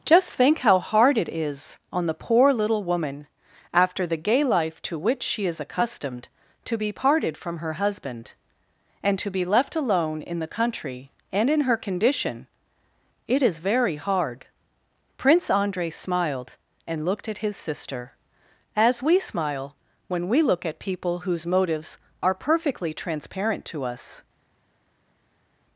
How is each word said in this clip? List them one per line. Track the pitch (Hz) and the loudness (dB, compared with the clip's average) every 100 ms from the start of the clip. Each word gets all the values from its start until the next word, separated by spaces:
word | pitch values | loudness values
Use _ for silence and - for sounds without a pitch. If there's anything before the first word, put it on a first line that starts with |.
Just | - 339 - | 8 6 6
think | - 262 320 | 2 4 4
how | 254 185 | 4 4
hard | 170 214 254 247 | 4 4 4 4
it | 170 | -2
is | 165 151 139 - - _ | -2 -4 -6 -14 -20 _
on | 180 170 | -2 -2
the | |
poor | 156 - 233 277 | -4 2 6 6
little | 247 214 214 | 4 0 0
woman, | 175 175 151 143 147 _ _ - _ | 0 0 0 -6 -14 _ _ -20 _
after | 175 180 - 175 | 2 2 2 -2
the | 160 | -2
gay | 180 254 | 2 2
life | 285 190 160 160 | 4 2 0 -4
to | - 160 | -8 -2
which | 185 262 | 0 -2
she | - - | -4 -2
is | 190 165 | -2 -4
accustomed, | 143 - 139 - 135 123 - _ _ _ | -6 -2 -2 -2 -6 -6 -12 _ _ _
to | - | -8
be | 233 214 | -4 -4
parted | 202 269 311 202 151 | 0 2 2 0 -4
from | 175 170 | -8 -6
her | 160 | -6
husband, | 156 202 202 135 120 113 - _ _ _ _ _ _ | -2 -2 -2 -8 -10 -12 -20 _ _ _ _ _ _
and | 202 196 | -2 0
to | 208 | -2
be | 185 | -2
left | 180 208 294 | 2 2 2
alone | 330 262 185 160 156 | -2 0 0 0 -4
in | - 170 | -6 -6
the | 160 | -6
country, | - 240 - 139 127 139 _ _ | -2 -2 -2 -8 -10 -14 _ _
and | 202 247 | 0 2
in | 311 | 2
her | 262 233 | 0 0
condition! | - 180 226 - 151 117 131 _ _ _ _ _ _ _ - | -2 2 2 2 -4 -6 -14 _ _ _ _ _ _ _ -2
It | 269 | 2
is | 254 156 | 2 0
very | 180 240 233 147 | -2 0 0 -2
hard!". | 196 190 143 123 - _ _ _ _ _ _ - | -2 0 -2 -6 -18 _ _ _ _ _ _ 0
Prince | 262 349 - | 4 4 4
Andrei | 202 202 185 170 | 2 2 -2 -4
smiled | - - 180 165 135 127 - _ _ - | -4 -2 0 0 -2 -8 -20 _ _ -6
and | 160 | -2
looked | 156 208 - | -2 -2 -6
at | 208 | -4
his | 214 | -6
sister, | 202 - 147 - 127 123 _ _ _ _ _ _ | -4 -6 -6 -6 -8 -10 _ _ _ _ _ _
as | - 226 254 | 2 2 2
we | 285 370 | 2 2
smile | - 185 151 139 139 _ _ _ _ | 2 -4 -2 -4 -8 _ _ _ _
when | 175 180 | -4 2
we | 262 | 2
look | 294 180 | 4 2
at | 170 - | -2 -6
people | - 185 180 175 | -6 -2 -2 -2
whose | 190 170 | -2 -2
motives | 165 185 180 156 160 - _ _ | 2 2 2 -2 -4 -18 _ _
are | 185 | -2
perfectly | 190 - 330 311 - 165 | 0 0 2 0 -2 -6
transparent | 156 - 151 - 190 214 160 | -4 -4 -6 -6 -4 -2 -4
to | - 151 | -6 -6
us. | 127 120 - - _ _ _ _ _ _ _ _ _ _ _ _ _ _ _ | -4 -6 -12 -16 _ _ _ _ _ _ _ _ _ _ _ _ _ _ _